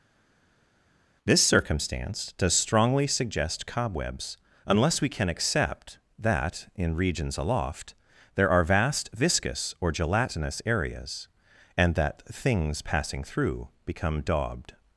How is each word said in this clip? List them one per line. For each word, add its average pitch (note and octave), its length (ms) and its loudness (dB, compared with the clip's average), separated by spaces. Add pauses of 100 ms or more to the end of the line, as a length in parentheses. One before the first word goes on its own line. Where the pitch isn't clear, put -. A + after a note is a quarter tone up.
(1300)
This G3 160 6
circumstance - 960 0
does F#2 160 4
strongly B2 520 4
suggest F2 600 -4
cobwebs D2 720 -6 (300)
Unless A#2 340 4
we D3 80 0
can G2 200 0
accept - 720 -2 (180)
that, E2+ 600 -2
in E2 180 0
regions D#2+ 440 0
aloft, D2+ 580 -4 (400)
there G2 140 4
are F2+ 120 6
vast G2 500 2
viscous - 680 -2
or F2 100 2
gelatinous D#2+ 760 -2
areas, C#2+ 640 -4 (520)
and F2 180 4
that D2+ 320 0
things E2 540 0
passing C#2 420 -4
through B1 460 -4 (160)
become D#2 340 -2
daubed. C2 540 -2 (220)